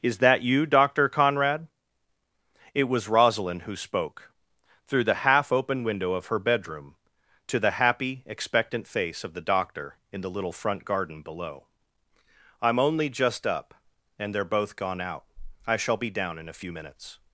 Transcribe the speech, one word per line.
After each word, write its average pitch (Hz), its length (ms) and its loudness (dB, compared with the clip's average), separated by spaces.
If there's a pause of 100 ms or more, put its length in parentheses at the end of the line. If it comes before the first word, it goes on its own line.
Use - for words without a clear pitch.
"Is 117 160 0
that 127 240 8
you, 131 240 2
Doctor 139 420 4
Conrad?" 143 600 2 (1040)
It 139 120 2
was 120 220 -2
Rosalind 107 560 4
who 104 120 -8
spoke, - 560 -6 (560)
through 131 160 2
the 107 180 2
half 139 300 4
open 131 320 0
window 95 300 -2
of 90 140 -4
her 110 120 -2
bedroom, 82 560 -2 (520)
to 127 120 -2
the 101 180 0
happy, 127 480 0
expectant - 600 -4
face 87 360 -4
of 82 100 -10
the 82 120 -12
doctor 87 520 -2 (140)
in 98 100 -8
the 92 100 -6
little 92 220 -6
front 101 320 -4
garden 90 360 -6
below. 78 460 -12 (960)
"I'm 120 160 2
only 151 300 2
just 123 360 0
up, 85 300 -4 (420)
and 104 160 -6
they're 101 120 -2
both 104 300 -2
gone 92 260 -6
out. 90 240 -8 (420)
I 113 80 2
shall 110 220 0
be 117 120 -4
down 92 280 -4
in 80 100 -12
a - 140 -14
few 90 120 -10
minutes." 78 500 -14 (140)